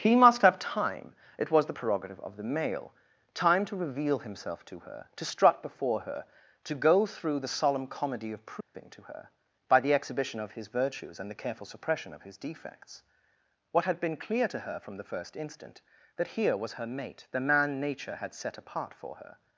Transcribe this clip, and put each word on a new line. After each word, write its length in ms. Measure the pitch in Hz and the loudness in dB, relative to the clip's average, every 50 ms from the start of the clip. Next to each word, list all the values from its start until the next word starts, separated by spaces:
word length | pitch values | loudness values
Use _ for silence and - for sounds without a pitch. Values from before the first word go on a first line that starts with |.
He 140 | - 220 233 | 6 6 8
must 260 | 247 247 240 233 240 | 12 10 10 10 10
have 160 | - 185 180 | 6 6 6
time, 560 | - - - - 220 175 107 95 - - - - _ - - - | 6 -8 -6 -4 -2 -2 -2 -2 -6 -12 -16 -20 _ -20 -20 -4
it 140 | - 107 147 | -4 0 4
was 160 | 160 156 143 | 4 4 4
the 100 | 151 151 | 4 -4
prerogative 420 | - - 113 104 95 95 95 98 - | -4 0 0 0 0 -2 -8 -12 -10
of 140 | - - 101 | -12 -12 -10
the 80 | 101 104 | -8 -6
male; 480 | 113 139 156 156 120 92 71 - - _ _ _ _ _ _ _ _ _ | -4 -2 -2 -2 -2 -4 -4 -8 -12 _ _ _ _ _ _ _ _ _
time 300 | - 180 170 170 190 202 | 2 4 4 4 4 2
to 100 | 196 208 | -2 -4
reveal 420 | 185 180 147 123 135 151 147 143 | -6 -4 -4 -4 -2 0 0 0
himself 480 | 127 - 113 101 - - - 85 - - | 0 -2 -10 -10 -8 -8 -8 -8 -8 -10
to 140 | - 92 85 | -16 -16 -16
her, 280 | - - 50 57 - _ _ | -14 -14 -14 -14 -16 _ _
to 100 | - 165 | -10 -10
strut 360 | - - - 196 175 - - | -10 0 6 6 6 6 6
before 380 | - 180 - - 143 127 113 104 | -10 -14 -8 -4 -2 -2 -2 -2
her, 260 | - 95 71 - - _ _ - _ _ _ _ _ | -4 -6 -8 -8 -10 _ _ -20 _ _ _ _ _
to 120 | - 151 | -8 -6
go 300 | 135 127 156 175 196 220 | 2 6 6 6 6 4
through 340 | 196 - - - 160 147 143 | 0 -6 -6 -4 -2 -2 -2
the 80 | 131 | -4
solemn 380 | 127 - - 156 143 139 135 135 | -4 -4 0 2 2 2 0 -4
comedy 460 | 131 - - 147 139 127 113 113 110 | -6 -6 -6 -4 -4 -4 -6 -6 -8
of 120 | 107 107 _ | -8 -8 _
proving 420 | - - - - _ _ - - - | -14 -12 -12 -12 _ _ -18 -18 -16
to 140 | - - - | -20 -20 -16
her, 260 | - - - - - _ _ _ _ _ _ _ _ | -14 -14 -14 -16 -18 _ _ _ _ _ _ _ _
by 100 | 131 131 | 4 6
the 140 | 117 143 147 | 6 4 2
exhibition 460 | 135 - - 127 127 131 - - 110 | 2 2 -2 -4 -4 -4 -4 -4 -8
of 140 | 107 101 - | -8 -8 -8
his 160 | 117 110 - | -12 -12 -4
virtues 500 | - 123 131 139 135 - - 76 85 - | -2 0 0 0 -2 -8 -12 -12 -10 -10
and 100 | 95 101 | -10 -10
the 140 | 104 - - | -10 -8 -6
careful 240 | 127 110 - 101 | -8 -8 -8 -12
suppression 480 | - - - - - 160 - - 95 - | -14 -14 -8 -2 -2 -2 -2 -4 -12 -14
of 80 | - - | -14 -14
his 120 | 101 98 | -18 -14
defects, 680 | - - 147 160 - - - - _ - - - - _ _ _ _ _ _ _ _ _ _ _ _ _ _ | -10 -10 -10 -10 -10 -14 -16 -16 _ -20 -20 -20 -20 _ _ _ _ _ _ _ _ _ _ _ _ _ _
what 140 | - 165 170 | 0 2 2
had 120 | 185 170 - | 2 -2 0
been 160 | 180 165 160 | -2 -4 -4
clear 320 | 143 - - 220 240 247 | -6 -4 -2 0 0 0
to 140 | 196 - 117 | -2 -2 -6
her 180 | 101 113 85 87 | -8 -6 -8 -8
from 200 | - - 101 98 | -8 -10 -10 -10
the 120 | 101 - | -8 -6
first 240 | 113 92 87 - - | -6 -8 -8 -8 -10
instant, 460 | - 156 147 - _ - - - - _ _ _ _ _ _ _ | -10 -10 -10 -10 _ -18 -18 -18 -20 _ _ _ _ _ _ _
that 240 | - 175 - - 226 | -6 -6 -4 -2 0
here 180 | 220 170 113 | 2 2 2
was 180 | 98 107 113 - | 0 -2 -6 -6
her 120 | - 117 | -8 -8
mate, 400 | 117 123 139 127 95 - - - _ | -6 -6 -8 -8 -10 -12 -16 -16 _
the 80 | - 131 | -4 -2
man 400 | 131 143 147 147 143 147 139 135 | 2 2 4 4 2 0 -2 -4
nature 340 | 143 147 135 - - - - | -4 -4 -4 -6 -8 -10 -8
had 180 | - 104 95 | -8 -8 -10
set 240 | - - - 113 - | -10 -8 -8 -8 -8
apart 380 | - _ - - 165 135 - - | -10 _ -8 -8 -8 -8 -8 -12
for 220 | _ - 64 - | _ -12 -12 -12
her. 220 | - 101 - - _ _ _ _ | -14 -16 -20 -20 _ _ _ _